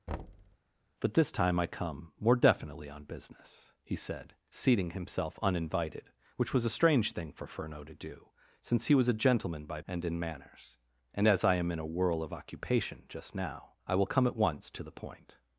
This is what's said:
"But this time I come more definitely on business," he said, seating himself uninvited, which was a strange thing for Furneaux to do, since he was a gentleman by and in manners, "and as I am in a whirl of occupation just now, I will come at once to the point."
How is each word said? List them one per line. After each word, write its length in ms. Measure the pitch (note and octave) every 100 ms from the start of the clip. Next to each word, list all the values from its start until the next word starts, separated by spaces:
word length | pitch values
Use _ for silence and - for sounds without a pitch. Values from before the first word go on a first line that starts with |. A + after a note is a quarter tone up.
| - - - - - _ _ _ _ _
"But 140 | G#2+
this 160 | E3 D#3
time 300 | - F2+ F2
I 80 | F2
come 460 | - E2+ C#2+ E2 _
more 160 | G#2 B2
definitely 540 | B2 - D2+ D2 D2
on 140 | C#2+
business," 720 | D2 D2+ - - - - - _
he 120 | _ A2+
said, 380 | - D2 - _ _
seating 420 | - - A2+ F2
himself 460 | F#2+ E2+ - E2 -
uninvited, 680 | G2+ F2+ E2 F2 D#2+ - _ _ _ -
which 140 | B2
was 140 | C3 A#2
a 80 |
strange 380 | - E3 C#3+ G#2
thing 200 | - D#2+
for 140 | - -
Furneaux 380 | - D#2+ D2+
to 100 | D2
do, 360 | D2+ D#2+ C#2+ - _ _ _
since 260 | - A#2+ -
he 80 | C#3+
was 120 | A#2+
a 140 | A2
gentleman 440 | C3 A#2+ F2+ D#2+ D2+
by 140 | D#2 D2+
and 160 | F2+
in 160 | E2 E2+
manners, 580 | E2+ D2 - - - _ _ _ _
"and 160 | - G#2+
as 160 | G2
I 100 | G2+
am 160 | F2+ F2
in 80 | E2
a 80 | D#2+
whirl 340 | E2+ F2+ E2
of 120 | D#2+
occupation 720 | - - - - B2 - - -
just 260 | D#2+ -
now, 420 | G2 F2 C#2+ - _ -
I 80 |
will 120 | F#2+ F#2+
come 200 | - B2+
at 80 |
once 340 | A2 G2 D2 -
to 120 | -
the 80 | D2+
point." 460 | - D#2 - - - _